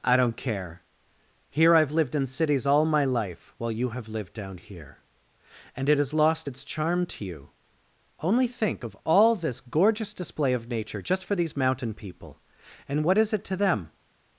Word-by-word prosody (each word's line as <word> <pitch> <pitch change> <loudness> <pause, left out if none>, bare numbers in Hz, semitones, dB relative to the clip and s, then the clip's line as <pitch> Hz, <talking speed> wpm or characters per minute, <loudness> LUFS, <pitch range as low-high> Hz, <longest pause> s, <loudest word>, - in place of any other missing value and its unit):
"I 125 0 +5
don't 125 -2 +2
care. 95 -8 -5 0.7
Here 165 +3 +5
I've 155 -3 +4
lived 155 -3 0
in 140 -2 +1
cities 140 +1 0
all 145 +2 +4
my 150 -2 +2
life, 110 -10 -3
while 115 0 -2
you 120 +3 -2
have 115 -1 -8
lived 110 -4 -6
down 95 -4 -8
here, 85 -8 -14 0.8
and 135 +1 -4
it 150 -1 +5
has 145 -1 +1
lost 155 0 +2
its 135 0 -7
charm 170 +5 -1
to 105 - -7
you. 85 -7 -10 0.7
Only 235 +10 +3
think 220 - -3
of 110 -4 -7
all 215 +8 +6
this 155 - -3
gorgeous 205 - +1
display 150 -8 -1
of 120 -1 -4
nature 110 -3 -4
just 185 - -1
for 200 - -1
these 170 -3 -1
mountain 130 -4 0
people, 100 -4 -14 0.5
and 150 +2 0
what 185 +4 +4
is 220 -1 +4
it 215 -2 -2
to 190 - -2
them 175 - 0
140 Hz, 190 wpm, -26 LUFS, 115-165 Hz, 0.8 s, all